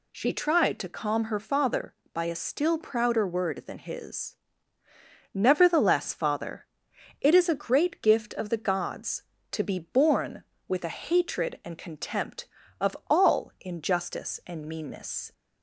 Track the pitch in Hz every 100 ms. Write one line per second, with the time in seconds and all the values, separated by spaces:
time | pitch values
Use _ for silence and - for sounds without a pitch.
0 | _ - 240 226 - 339 202 - 180 -
1 | 214 226 220 214 - 285 269 156 - _
2 | _ 165 170 165 - - 302 330 - 240
3 | 240 226 196 175 175 139 - 190 170 -
4 | 69 - - _ _ _ _ _ _ -
5 | - - _ 190 220 302 359 339 202 151
6 | - - 151 143 95 - _ _ _ _
7 | - _ 294 349 349 285 - 262 349 -
8 | 220 220 220 - 214 220 220 190 160 -
9 | - - _ _ _ - 196 185 165 254
10 | 311 214 135 - _ _ _ 185 165 -
11 | - 359 349 - 165 - - 165 - 156
12 | - 214 160 - - _ - _ 196 -
13 | _ 330 381 - - _ 185 175 - 175
14 | - - - - - 165 151 160 151 -
15 | - - - _ _ _